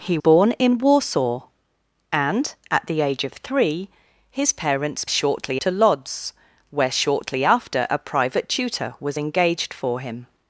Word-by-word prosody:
He 175 -3 -1
born 165 +8 +6
in 245 -1 +4
Warsaw, 230 - +2 0.6
and, 165 - 0 0.2
at - - +1
the 160 -2 -2
age 140 -2 -1
of 135 - -6
three, 195 - -1 0.4
his 280 +2 +2
parents 145 -2 -2
shortly 135 -2 0
to 185 - 0
Lodz, 185 -9 +1 0.4
where 135 -3 0
shortly 135 0 0
after 240 - +2
a - - 0
private - - -1
tutor 250 -3 -2
was 145 +1 -5
engaged 170 +3 0
for 125 -1 -4
him. 120 -1 -10
155 Hz, 145 wpm, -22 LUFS, 135-220 Hz, 0.6 s, born